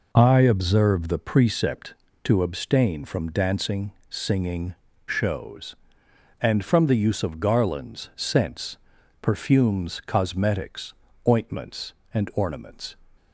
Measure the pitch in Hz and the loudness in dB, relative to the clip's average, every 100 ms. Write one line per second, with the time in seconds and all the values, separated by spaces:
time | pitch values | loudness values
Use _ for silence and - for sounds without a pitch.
0 | _ - 120 131 127 98 87 107 104 92 | _ 4 6 6 4 2 2 2 4 2
1 | 82 82 - 139 120 - 78 64 - - | -2 -4 0 2 2 0 -4 -4 -14 -20
2 | _ _ - 101 90 87 - 135 117 78 | _ _ 0 2 0 -4 0 2 2 -2
3 | - 90 82 82 95 95 - 98 101 - | -6 -6 -4 -2 0 -2 -4 -4 -6 -12
4 | _ - - 98 90 87 87 - _ _ | _ -12 -4 -2 -2 -4 -6 -10 _ _
5 | - - 104 69 55 - - - _ _ | -8 -4 -2 -4 -10 -16 -18 -20 _ _
6 | _ _ _ _ 113 107 - 170 156 120 | _ _ _ _ 0 0 2 2 4 4
7 | 107 104 98 80 101 120 104 73 62 - | 2 0 -4 -2 0 2 0 -4 -10 -14
8 | - - - 143 85 - - - _ _ | -18 -12 -2 0 0 -6 -14 -16 _ _
9 | _ _ - 104 - 135 120 98 85 - | _ _ -4 -4 2 4 4 0 -4 -10
10 | - 104 95 92 104 98 - - - _ | -2 0 0 0 0 0 -6 -14 -18 _
11 | _ _ - 117 - - - - - _ | _ _ 2 2 0 -10 -10 -14 -16 _
12 | _ 113 101 - 92 73 - - - - | _ -4 -2 -2 -4 -6 -14 -16 -18 -18
13 | - _ _ | -20 _ _